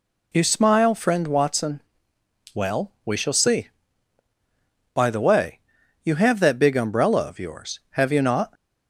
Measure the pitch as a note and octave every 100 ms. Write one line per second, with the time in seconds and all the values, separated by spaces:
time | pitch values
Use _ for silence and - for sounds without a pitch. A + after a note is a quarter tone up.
0 | _ _ _ E3 E3 - G#3+ G#3+ A3+ G#3+
1 | - F3 D#3+ C#3+ D3 - D3+ C#3+ _ _
2 | _ _ _ _ - G#2 F#2+ A2 G3+ _
3 | - G#2 - - A#3+ G#3 - _ _ _
4 | _ _ _ _ _ _ _ _ _ -
5 | B2 G#2+ C#3 G3+ E2+ - _ _ _ _
6 | - D#3 A3+ A3 E3+ B2 D3 C3 A2+ A2
7 | F3 F#3 D#2 E2+ F2 D2 - - _ -
8 | C3+ C#3+ C3 B2+ - _ _ _